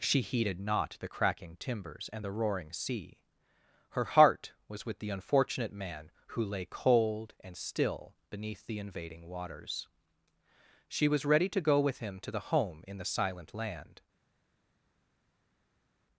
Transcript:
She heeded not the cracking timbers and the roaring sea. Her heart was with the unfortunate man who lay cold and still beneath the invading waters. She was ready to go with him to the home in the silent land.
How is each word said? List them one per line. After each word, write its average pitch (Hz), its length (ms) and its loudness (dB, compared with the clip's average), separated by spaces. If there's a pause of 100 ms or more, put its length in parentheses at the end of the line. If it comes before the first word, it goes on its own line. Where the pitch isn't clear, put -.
She - 180 2
heeded 104 380 0
not 101 400 0
the 98 80 -6
cracking 90 500 -2
timbers 101 540 -8
and 110 140 -6
the 98 80 -4
roaring 101 400 0
sea. 95 480 -6 (680)
Her - 160 -2
heart - 480 8 (160)
was 107 160 -10
with 110 140 -4
the 104 100 -4
unfortunate 120 640 2
man 85 380 -8 (160)
who 113 180 -2
lay 98 220 -4
cold 110 760 2
and 92 160 -14
still - 580 -2 (140)
beneath 104 380 -8
the 110 120 -4
invading 85 480 -8
waters. 85 640 -8 (1000)
She - 220 0
was 147 160 2
ready 156 240 4
to 185 140 -2
go 143 180 6
with 143 160 2
him 95 240 -6
to - 100 -8
the 104 220 -4
home 92 340 0
in 98 120 -8
the 95 60 -6
silent 92 500 -2
land. 92 480 -6 (2250)